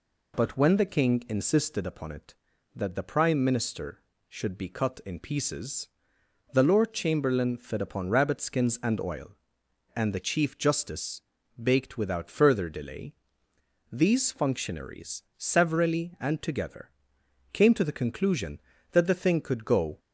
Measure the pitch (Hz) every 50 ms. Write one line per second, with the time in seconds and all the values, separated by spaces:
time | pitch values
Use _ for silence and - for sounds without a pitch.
0 | _ _ _ _ _ _ - - 117 - - 131 139 156 190 202 202 196 - 151
1 | 135 123 123 120 - - 110 101 92 - - 151 147 - - 104 87 90 - -
2 | - 80 76 73 _ - - _ _ _ _ _ _ _ _ - 107 95 92 98
3 | 98 - - 151 160 165 160 143 131 131 131 117 - - - - 76 71 - _
4 | _ _ _ _ _ _ - - - 104 92 - 98 87 _ - 143 127 - -
5 | - - 87 82 - - 147 143 - - - 71 98 139 - - - _ _ _
6 | _ _ _ _ _ _ _ _ _ _ - 131 131 151 190 214 226 220 - -
7 | - 160 160 151 135 131 127 127 123 123 120 117 - - 113 101 101 - - 101
8 | 90 90 104 127 143 139 - - - - - 131 123 120 113 - - 117 113 101
9 | 92 90 80 67 - - - _ _ _ _ _ _ _ _ _ _ _ _ 117
10 | 110 107 95 92 - - - 156 151 135 - _ - 143 143 - - - 78 -
11 | - - - - _ _ _ _ _ _ _ 123 113 127 127 135 - - - 120
12 | 107 92 90 87 85 - - - 147 143 131 98 90 82 78 78 73 67 67 76
13 | - 147 _ _ _ _ _ _ _ _ _ _ _ _ _ _ _ _ - 120
14 | 160 196 233 262 - - - - 151 135 127 - - - 90 76 67 - - -
15 | - - - - _ _ _ _ - - - 165 175 165 160 165 170 170 160 170
16 | 170 175 170 _ - 139 156 151 - - 139 110 85 76 - - - _ _ _
17 | _ _ _ _ _ _ _ _ _ _ - - 196 233 226 - 180 147 - -
18 | 127 117 120 - 190 196 185 123 104 76 73 - _ _ _ _ _ _ - 175
19 | 170 175 180 - - 185 170 156 - - 131 113 110 - 123 98 82 78 - _
20 | _ _